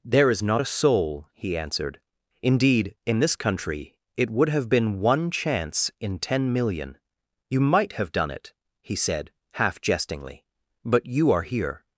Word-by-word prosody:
"There 135 +3 +5
is 110 -3 0
not 110 +3 +1
a 140 - 0
soul," 80 - +2
he 100 -7 -5
answered. 80 -2 -4 0.4
"Indeed, 125 -5 +3
in 115 -1 0
this 160 +2 +3
country 80 - -4 0.2
it 125 -3 0
would 145 +8 +3
have 145 -6 -1
been 110 -6 +2
one 135 +10 +2
chance 135 - +1
in 95 -4 -6
ten 130 -1 -1
million. 95 - -3 0.5
You 130 +1 0
might 185 +9 +3
have 100 -7 -5
done 80 -4 -1
it," 65 - -13 0.3
he - - -7
said, - - -1 0.2
half - - -1
jestingly, 65 -2 -3 0.4
"but 120 +1 +2
you 145 +5 +2
are - - +3
here." 120 -5 -5
115 Hz, 165 wpm, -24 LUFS, 95-135 Hz, 0.5 s, There